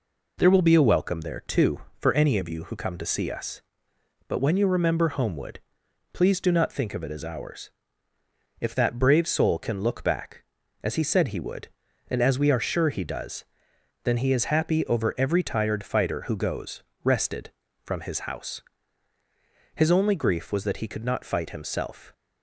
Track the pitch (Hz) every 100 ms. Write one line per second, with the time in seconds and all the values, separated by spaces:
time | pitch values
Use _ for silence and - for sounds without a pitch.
0 | _ _ _ - 170 190 165 165 131 82
1 | - 82 82 67 - - 135 69 - -
2 | 131 143 151 107 85 80 - 110 95 87
3 | 80 - 82 - - - _ _ _ _
4 | _ _ _ 104 139 190 196 180 170 165
5 | 165 - 110 78 58 - _ _ _ _
6 | _ - 185 190 180 175 - - 107 98
7 | 76 76 82 78 57 - - _ _ _
8 | _ _ _ _ _ _ 117 - 120 120
9 | 127 156 165 - 110 82 - 98 107 -
10 | 90 69 - - _ _ _ _ 107 -
11 | 156 190 139 98 60 50 - _ _ _
12 | - 123 123 127 147 123 - 131 151 -
13 | 85 65 58 - _ _ _ _ _ _
14 | - 120 131 131 - 151 - 160 - 117
15 | 110 - 131 175 - 113 107 104 - 110
16 | 90 76 - 104 98 67 - - _ _
17 | 131 131 - 65 - _ _ _ - 90
18 | 80 80 - 65 - - _ _ _ _
19 | _ _ _ _ _ _ _ - 156 180
20 | 208 180 117 85 - 101 101 - 110 110
21 | 113 127 - 90 82 76 - - 71 -
22 | - _ _ _